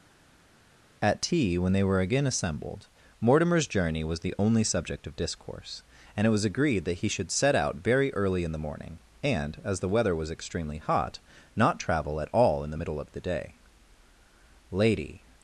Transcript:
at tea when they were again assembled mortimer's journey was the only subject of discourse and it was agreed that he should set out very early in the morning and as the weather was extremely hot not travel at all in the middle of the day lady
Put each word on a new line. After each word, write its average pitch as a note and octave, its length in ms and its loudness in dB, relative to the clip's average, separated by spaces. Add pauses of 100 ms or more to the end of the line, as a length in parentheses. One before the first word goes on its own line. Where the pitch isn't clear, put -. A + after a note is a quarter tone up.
(1000)
at G#2 200 2
tea G#2+ 360 2
when F2+ 140 2
they G2 120 4
were F#2+ 180 4
again C3 260 2
assembled - 640 -6 (320)
mortimer's D#3+ 460 4
journey D#2+ 360 0
was E2 160 -2
the F#2 160 -4
only A2 280 4
subject D#2 420 -2
of D2+ 100 -12
discourse - 680 -8 (320)
and G#2 100 2
it A2+ 60 6
was G#2 120 2
agreed G#2+ 420 0
that F2 140 -2
he A2 80 -2
should G2 220 -2
set C#3 260 2
out D2+ 280 -2
very C3 320 2
early F#2 280 0
in E2 80 -2
the D#2 60 -4
morning D#2 400 -8 (240)
and D#2 420 -2
as G2 160 -2
the F#2 100 -2
weather G#2 260 2
was D#2+ 160 -4
extremely D#2 480 -6
hot G2+ 400 -2 (360)
not C3 240 2
travel D#2 400 -2
at D2 140 -4
all F2+ 300 4
in D2+ 80 -6
the D#2 100 -6
middle E2+ 220 -4
of - 100 -12
the C#2+ 100 -12
day - 380 -6 (1120)
lady F#2+ 540 0 (180)